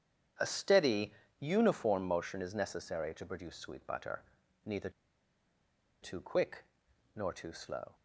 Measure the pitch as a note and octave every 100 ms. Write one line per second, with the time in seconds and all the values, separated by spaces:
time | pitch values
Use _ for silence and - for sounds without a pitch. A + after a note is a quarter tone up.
0 | _ _ _ - - - - G3 D3 G#2
1 | G#2+ - _ _ C#3+ G3+ A3+ - A2 F#2+
2 | F#2 F2 - G2 F#2 G#2 F#2+ - - E2+
3 | D#2 D#2 F2+ F2+ E2 - - C2 - C2
4 | - G1+ - _ _ _ G#2 G2+ F#2 -
5 | _ _ _ _ _ _ _ _ _ _
6 | - F2+ - F3+ E3 - _ _ _ _
7 | _ - F#2+ - E2+ D#2+ - B1+ - -